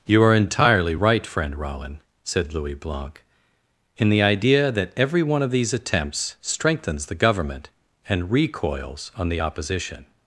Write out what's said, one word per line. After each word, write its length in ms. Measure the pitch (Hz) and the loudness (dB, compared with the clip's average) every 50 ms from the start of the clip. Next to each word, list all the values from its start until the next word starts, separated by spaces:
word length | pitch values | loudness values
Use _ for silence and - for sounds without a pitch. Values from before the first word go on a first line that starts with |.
| _ | _
"You 200 | - 104 110 113 | 4 6 6 8
are 100 | 113 110 | 8 6
entirely 600 | 110 104 95 - - 147 120 113 95 85 85 82 | 6 2 0 2 4 4 4 4 4 2 0 -2
right, 320 | 87 101 110 117 107 - | 2 2 2 2 2 -2
friend 300 | - - - 78 71 71 | -4 -6 -4 -4 -4 -6
Rollin," 440 | 69 71 71 69 67 65 69 71 76 _ _ _ _ _ | -8 -8 -8 -8 -10 -10 -12 -14 -16 _ _ _ _ _
said 300 | - - 92 82 76 78 | -4 -4 -4 -4 -2 -6
Louis 200 | 80 73 73 71 | -6 -6 -6 -8
Blanc, 480 | 71 - 80 73 69 69 73 _ - _ _ _ _ _ _ _ _ _ _ _ _ _ _ _ | -8 -8 -8 -8 -8 -8 -12 _ -20 _ _ _ _ _ _ _ _ _ _ _ _ _ _ _
"in 100 | - 110 | 2 2
the 140 | 104 104 104 | 4 4 4
idea 500 | 104 101 104 98 104 127 135 139 143 139 | 4 4 2 2 2 4 4 4 2 0
that 220 | 117 104 92 90 _ | 0 -2 -4 -4 _
every 260 | - 127 139 165 175 | -2 -2 0 0 0
one 200 | 160 147 147 143 | 0 0 0 0
of 100 | 139 127 | 0 0
these 220 | 123 127 120 107 131 | 0 0 0 0 -2
attempts 640 | 110 - - - 85 73 73 - - - - - _ | -6 -4 -2 -2 -2 -2 -2 -6 -8 -8 -8 -10 _
strengthens 680 | - - - - - 160 160 - - - 78 73 - | -8 -8 -6 0 0 0 0 0 -4 -6 -6 -6 -6
the 80 | - - | -10 -2
Government 520 | 80 - 113 107 95 78 71 69 69 - - _ _ _ _ _ _ _ | 2 2 2 2 2 -4 -6 -8 -12 -14 -20 _ _ _ _ _ _ _
and 240 | - 101 90 87 90 | -4 -2 -2 0 0
recoils 800 | 110 139 160 - - - - 78 69 67 65 64 - - - - _ | 2 0 0 0 -2 -4 -4 -4 -4 -4 -8 -12 -14 -14 -16 -16 _
on 100 | - 87 | -4 -4
the 140 | 85 85 82 | -2 -2 -2
opposition. 680 | 80 78 - - 80 80 95 90 - - 78 73 71 _ _ _ _ | -2 -4 -4 -8 -6 -4 -6 -6 -6 -8 -12 -14 -18 _ _ _ _